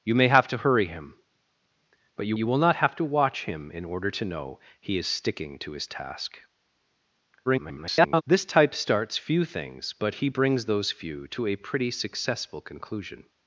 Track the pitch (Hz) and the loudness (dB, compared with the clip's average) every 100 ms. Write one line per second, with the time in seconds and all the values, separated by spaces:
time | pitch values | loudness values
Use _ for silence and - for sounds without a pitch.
0 | 107 120 127 135 - 123 143 120 90 82 | 2 4 8 6 6 0 4 4 2 -4
1 | 71 - _ _ _ _ _ _ _ _ | -12 -18 _ _ _ _ _ _ _ _
2 | _ - 104 110 110 131 170 - 147 - | _ -8 -2 0 2 4 4 4 2 0
3 | 156 147 135 - - 80 76 82 87 90 | 0 2 2 0 -8 -8 -8 -10 -6 -4
4 | 98 - 104 82 67 65 - _ - 92 | -4 -2 -4 -4 -8 -12 -20 _ -4 -2
5 | 82 - - - 76 71 - 73 - - | -2 -2 -4 -4 -10 -10 -10 -10 -10 -10
6 | 67 - - - _ _ _ _ _ _ | -12 -10 -12 -14 _ _ _ _ _ _
7 | _ _ _ _ 127 131 104 71 80 - | _ _ _ _ 0 0 -2 -10 -4 2
8 | 165 160 - 190 - 165 147 - - 107 | 4 4 4 2 4 4 4 2 0 2
9 | 113 - - 165 170 92 69 65 - - | 0 -6 0 0 0 -4 -8 -10 -14 -4
10 | 107 - 143 131 135 131 110 104 98 - | -4 -2 -2 2 2 2 0 -2 -2 -6
11 | 82 73 69 - 110 101 - 139 123 - | -8 -10 -8 -4 -2 -4 -4 -4 -4 -4
12 | 107 - - 117 - 76 - 73 - 107 | -8 -6 -4 -4 -8 -12 -12 -16 -10 -10
13 | 95 64 - _ | -10 -16 -20 _